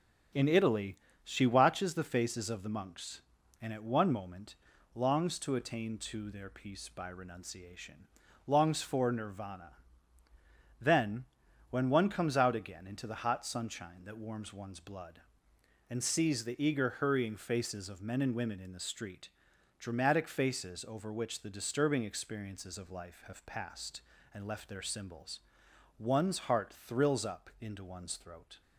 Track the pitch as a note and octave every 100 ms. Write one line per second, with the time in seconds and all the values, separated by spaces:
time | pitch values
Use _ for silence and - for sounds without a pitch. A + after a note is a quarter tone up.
0 | _ _ _ C#3 C#3 F3 F#3 G#2+ G2 -
1 | _ _ - - B2+ B2+ C#3+ - F#3+ D#3
2 | - B2+ A#2 A#2 G#2 A2 G#2 G#2+ F#2+ E2+
3 | - - _ _ _ _ A2 G#2+ A2 C3
4 | F#3 A2+ F#2 F2+ G#2 - _ _ _ A2+
5 | B2+ D3 F3 - - B2+ - A2+ A2+ A2
6 | - A2 G#2 G2+ G2 - G2+ F#2+ - -
7 | F2+ F2+ F#2 F2 F2+ F#2+ F2 F2+ - D2
8 | G2+ - _ - - C#3+ D#3 D3+ - C3+
9 | B2 A#2 G#2+ F#2+ G2+ F#2 E2+ - - -
10 | _ - _ - - - - - A#2+ D#3+
11 | G#2+ A2+ C3 _ _ _ - B2+ C3 D3
12 | G3+ F#3+ E3 C3+ B2+ A#2 F#2+ E2 F#2+ G2+
13 | G#2+ A2 A#2+ B2 - A#2+ A2+ - F2 F2
14 | F#2 A2 A2 A2 G2+ G2+ G2 F#2 - G2
15 | E2+ E2+ _ _ _ _ _ _ _ A#2+
16 | - - E3 B2+ A2+ B2 D3 C#3+ B2+ -
17 | C#3+ C3+ A#2 G#2+ - A#2+ A#2 G#2+ F#2+ F#2
18 | G#2+ B2 C#3 A#2 A#2+ F#2+ F#2 F#2 - -
19 | G#2+ F2+ - _ _ _ _ _ - A#2
20 | C3 D#3 D#3 - C3+ B2 F#2 F2+ - A2
21 | G#2+ G#2+ A2+ - G#2+ G2 - - D3+ C#3+
22 | G#2+ - - G#2+ G2 F#2+ F#2+ F2+ F2+ F#2
23 | F2+ - - - - A2+ F#2 - - -
24 | _ - - G#2 G2+ G#2+ - G2 - A2
25 | G2 E2 - - _ _ - - - _
26 | A2 C3+ F#3 F3 - A#2 - - - A#2
27 | D3 C3 G#2 F2 - - A2+ G2 F#2 F2+
28 | F2 - - E2 - - _